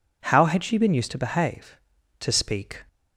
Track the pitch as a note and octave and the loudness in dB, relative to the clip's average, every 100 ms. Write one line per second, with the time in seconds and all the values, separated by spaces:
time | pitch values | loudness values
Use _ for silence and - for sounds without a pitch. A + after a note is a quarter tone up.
0 | _ _ - C3 E3 F3+ - A3 A3 C#3 | _ _ 2 4 4 2 -2 0 2 2
1 | - C3+ B2 E3+ D#3 - - - _ _ | -2 -6 -4 -2 -2 -4 -20 -20 _ _
2 | _ _ - - - G#2 - - - _ | _ _ -2 -2 -2 -6 -8 -16 -20 _
3 | _ | _